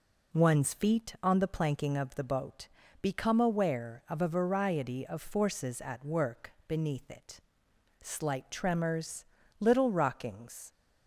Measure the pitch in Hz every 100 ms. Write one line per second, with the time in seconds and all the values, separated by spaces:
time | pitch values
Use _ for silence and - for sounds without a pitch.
0 | _ _ _ 160 165 151 139 - 208 226
1 | - - 185 190 190 - 156 147 147 139
2 | 131 - 127 135 139 - - - - -
3 | 196 - 226 226 233 208 185 123 117 117
4 | - 156 175 175 180 196 202 160 123 127
5 | - 160 - 208 208 - 127 120 139 117
6 | 139 165 135 113 - _ - 160 156 131
7 | - - - - _ _ _ _ _ _
8 | - - 156 131 - - 190 170 165 165
9 | 160 - - _ _ _ 214 247 262 180
10 | 139 - 123 98 120 - - _ _ _